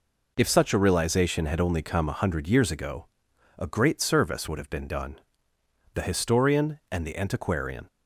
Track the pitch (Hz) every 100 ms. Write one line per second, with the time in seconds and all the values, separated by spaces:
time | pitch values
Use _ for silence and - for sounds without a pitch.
0 | _ _ _ - 120 180 151 110 98 87
1 | 82 95 87 - 76 80 87 82 - 87
2 | 76 69 101 82 76 127 101 78 71 64
3 | - _ _ _ _ - 82 104 139 -
4 | - 156 101 69 - 76 71 73 69 71
5 | 67 71 _ _ _ _ _ _ _ -
6 | - 85 - 120 135 147 151 147 _ 90
7 | 78 - 95 - - 80 67 64 - _